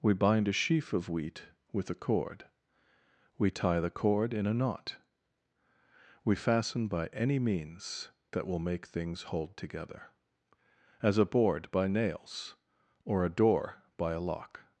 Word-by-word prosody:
We 105 -2 +7
bind 105 +2 +5
a - - +4
sheaf 160 - +2
of 90 0 0
wheat 80 -1 -5 0.3
with - - -2
a - - -4
cord; - - -2 0.9
we 100 - +3
tie 85 -2 +2
the 85 0 -1
cord 105 +4 +2
in 105 -2 0
a 105 - +2
knot; 125 -2 -1 1.3
we 105 - +5
fasten 115 +2 +1
by 85 -5 -2
any 130 +5 +2
means 95 - -3 0.2
that - - -3
will 90 - -1
make 90 +1 -3
things 85 +1 -5
hold 80 +2 -5
together, - - -10 1.0
as 105 +1 +5
a 105 - +8
board 115 +3 +3
by 95 0 +2
nails, 105 +2 -2 0.5
or 95 -3 +2
a 90 - +2
door 110 +7 +3
by 85 -1 -1
a 80 - -3
lock. 90 0 -6
100 Hz, 155 wpm, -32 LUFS, 85-110 Hz, 1.3 s, a